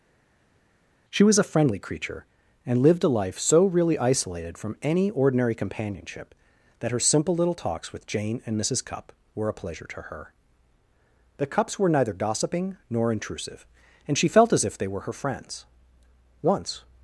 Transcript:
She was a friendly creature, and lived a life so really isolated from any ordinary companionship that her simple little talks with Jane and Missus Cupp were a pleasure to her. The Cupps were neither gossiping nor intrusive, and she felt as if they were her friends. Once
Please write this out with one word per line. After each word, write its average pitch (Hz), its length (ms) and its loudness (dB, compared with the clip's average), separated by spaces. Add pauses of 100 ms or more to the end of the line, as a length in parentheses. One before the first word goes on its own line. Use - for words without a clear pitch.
(1080)
She - 140 4
was 208 160 8
a 180 40 2
friendly 143 360 2
creature, 80 460 -10 (400)
and 123 160 2
lived 170 220 6
a 175 60 4
life 98 300 0
so 180 260 4
really 170 320 2
isolated 87 600 -2
from 107 240 -8
any 180 280 0
ordinary 127 440 2
companionship - 800 -8 (460)
that 117 120 -4
her 120 100 -2
simple 156 340 2
little 170 200 0
talks - 380 -6
with - 140 -14
Jane 107 400 -4
and 110 100 -2
Missus 113 240 -2
Cupp - 320 -14 (220)
were 107 140 -4
a 104 60 -4
pleasure - 360 -10
to - 120 -12
her. - 300 -14 (1040)
The 143 100 0
Cupps - 320 -2
were 190 120 2
neither 131 220 2
gossiping 151 640 -4 (120)
nor 117 240 0
intrusive, - 540 -8 (420)
and 147 80 0
she 165 120 2
felt 233 240 6
as 127 120 2
if 101 140 -4
they 98 100 -4
were 95 120 -6
her 110 120 -8
friends. - 540 -8 (760)
Once 151 420 -2 (180)